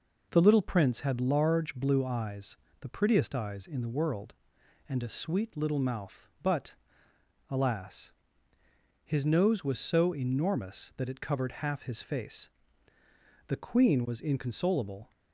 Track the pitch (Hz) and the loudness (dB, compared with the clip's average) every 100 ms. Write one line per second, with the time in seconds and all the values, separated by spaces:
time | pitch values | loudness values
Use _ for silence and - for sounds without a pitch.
0 | _ _ _ 170 185 220 - 185 139 120 | _ _ _ 6 8 6 4 4 4 2
1 | 143 123 127 147 156 165 156 127 135 139 | -2 0 0 2 2 0 -2 -4 0 2
2 | 131 120 107 101 - - _ _ 127 - | 2 -2 -4 -6 -12 -16 _ _ -14 -2
3 | 208 214 117 127 104 101 131 139 117 123 | 2 2 2 -4 -4 -8 -8 -6 -4 -2
4 | 160 104 107 - _ _ _ _ - 131 | -2 -4 -8 -18 _ _ _ _ -6 -4
5 | 117 - - 180 220 151 151 147 131 113 | -4 -6 -2 -2 -2 -4 -2 0 0 -2
6 | 98 - - _ 190 156 - - _ _ | -8 -16 -20 _ 0 0 -4 -20 _ _
7 | _ _ _ _ _ 131 131 107 95 - | _ _ _ _ _ 0 0 0 -8 -14
8 | - _ _ _ _ _ _ _ _ _ | -16 _ _ _ _ _ _ _ _ _
9 | _ 151 143 160 202 220 139 127 - 165 | _ -2 2 4 4 2 -2 -2 0 2
10 | 175 160 127 131 175 170 95 - - - | 2 0 0 0 0 -2 -4 -10 -14 -8
11 | 127 131 - 135 127 - 147 143 - 113 | -6 -6 -4 -2 -2 -4 -6 -6 -6 -8
12 | - 139 107 - - _ _ _ _ _ | -6 -6 -6 -10 -12 _ _ _ _ _
13 | _ _ _ _ - 139 - 240 254 135 | _ _ _ _ -8 -8 0 4 6 4
14 | 120 117 156 139 123 - 180 170 101 98 | 0 -4 -2 0 -2 -2 0 0 -2 -8
15 | - _ _ | -14 _ _